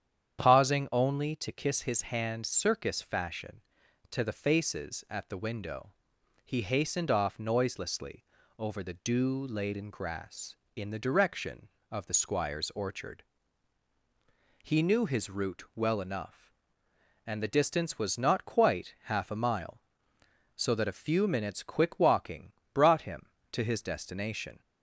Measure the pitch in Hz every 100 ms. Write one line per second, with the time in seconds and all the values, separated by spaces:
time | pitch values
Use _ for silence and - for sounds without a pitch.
0 | _ _ _ - 127 131 131 143 139 120
1 | 131 143 147 156 - - 143 - - 120
2 | - 120 113 113 113 - 208 226 104 -
3 | - 98 87 - - - _ _ _ _
4 | _ - 110 - 143 165 156 - 73 -
5 | - 107 - 95 110 117 85 67 - _
6 | _ _ _ _ _ 127 95 131 151 180
7 | 160 110 101 - 110 120 127 - 87 -
8 | 69 - _ _ _ - 110 104 90 90
9 | - 120 131 135 135 104 101 101 104 -
10 | 87 82 - - - - _ - 104 107
11 | 123 160 190 - 85 60 - _ _ 110
12 | - - - 92 78 76 - - 98 -
13 | - - _ _ _ _ _ _ _ _
14 | _ _ _ _ _ _ - 156 170 226
15 | 196 127 101 98 98 87 - - 110 110
16 | 92 95 - - _ _ _ _ _ _
17 | _ _ - 107 107 143 139 170 170 -
18 | 101 - 131 185 - - 214 92 - -
19 | - 104 - 107 120 104 82 - _ _
20 | _ _ _ _ _ - - 110 101 -
21 | - 165 202 131 104 - - - 165 -
22 | 160 110 - 78 90 _ _ 139 151 160
23 | - 73 - _ _ - 113 113 - 78
24 | - 92 107 104 - - _ _